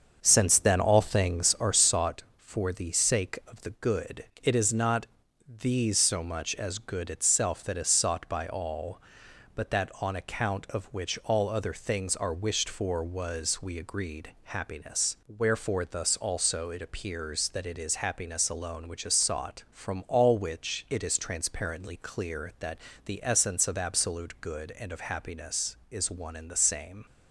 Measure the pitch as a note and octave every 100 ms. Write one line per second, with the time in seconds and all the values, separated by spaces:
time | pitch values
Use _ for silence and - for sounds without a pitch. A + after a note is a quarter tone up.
0 | _ - - - F#2+ - G#2 F#2 F#2+ G#2+
1 | - G#2 F2+ F2 E2+ - A2+ - - F2+
2 | E2+ - - _ - A2+ F#2 F#2 F2 -
3 | - A#2 - - - - - - B2 G2
4 | - - - - - A#2+ G#2 A2+ A#2 A#2
5 | - _ _ _ - A2+ C3 B2+ A2+ G2
6 | - F#2 E2+ E2 D#2+ - G#2 F#2+ - F#2
7 | F2 D#2+ - - G2 E2+ - F2 E2 -
8 | F#2+ E2+ - E2 E2 F#2+ E2 D#2 E2+ F2
9 | - - - - - - A2 G2+ F#2 -
10 | G2 F#2 - - A2 F#2+ - A2 - G2
11 | F2 - - A2 G2+ A2 G2+ - - G#2
12 | F#2 - F#2+ E2 G#2+ - - - G2 F2
13 | E2 F2+ F2 E2 D#2 - F#2+ E2+ D#2 G2+
14 | F2+ D2+ - - - G2+ E2 D#2 - -
15 | - - - G#2+ A2 A2 - F#2 F2 F2
16 | E2 - G#2+ F2+ - E2 E2+ E2+ E2+ -
17 | G#2 E2 D#2 D2+ - G2 F2 E2 D#2 -
18 | G2 - E2+ E2 - E2+ E2+ E2 E2 E2
19 | - - - F2 - - - - - G2
20 | - B2+ B2 A2+ F#2 E2 - - - A2+
21 | F#2+ - - E2 - - F2+ E2+ F#2 F2
22 | - - F2 D#2 E2+ - D#2+ D#2+ - -
23 | - G2 B2 A2 G#2+ F#2 - F#2 F2 -
24 | G2 E2+ E2+ - F#2 D2+ D#2 - - E2
25 | - E2 - E2 D#2+ - - - - G#2
26 | - F2 E2 E2 E2 F2 - D2+ F2 F#2+
27 | - - _